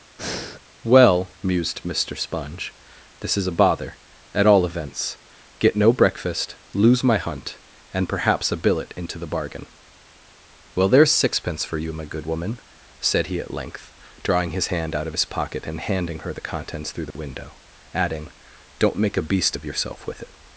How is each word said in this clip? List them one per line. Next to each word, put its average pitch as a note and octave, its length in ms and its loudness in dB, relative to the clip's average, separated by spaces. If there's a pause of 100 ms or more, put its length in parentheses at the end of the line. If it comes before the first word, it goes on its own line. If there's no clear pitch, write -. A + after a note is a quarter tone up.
(800)
'Well,' A2+ 520 6 (100)
mused F2+ 400 0
Mister - 320 -4
Sponge, D#2 580 -8 (460)
'this - 180 -4
is F#2 100 -2
a F2 60 -2
bother, E2+ 440 2 (360)
at G2+ 140 4
all G2 180 8
events; E2 520 -6 (420)
get - 160 4
no G#2 160 6
breakfast, F#2+ 640 0 (180)
lose A#2 300 4
my A#2+ 140 4
hunt, D#2 420 -6 (340)
and F#2 140 0
perhaps - 460 0
a F2+ 40 -2
billet E2 380 0
into F2 240 -8
the E2 80 -8
bargain. D2+ 400 -6 (1080)
Well, F#2+ 100 4
there's C3+ 240 6
sixpence - 540 -2
for - 120 -6
you, D#2+ 140 -4
my D#2 140 -6
good D#2 220 -8
woman,' E2 360 -4 (400)
said E2+ 280 0
he F2+ 120 -4
at - 140 -8
length, - 400 -10 (280)
drawing F2 280 0
his F2+ 160 -2
hand E2 280 -2
out D#2 120 -4
of D#2 80 -6
his - 100 -4
pocket - 420 -6
and D#2+ 140 -6
handing F2 400 -2
her E2+ 140 -8
the - 80 -10
contents D2+ 500 -8
through D#2 160 -6
the D2 160 -10
window; C#2+ 320 -10 (380)
adding, E2 400 -4 (460)
'don't G#2+ 180 2
make G#2 200 0
a D#2+ 140 -2
beast F#2+ 260 0
of D2+ 120 -10
yourself - 400 -8
with - 160 -8
it.' - 120 -16 (220)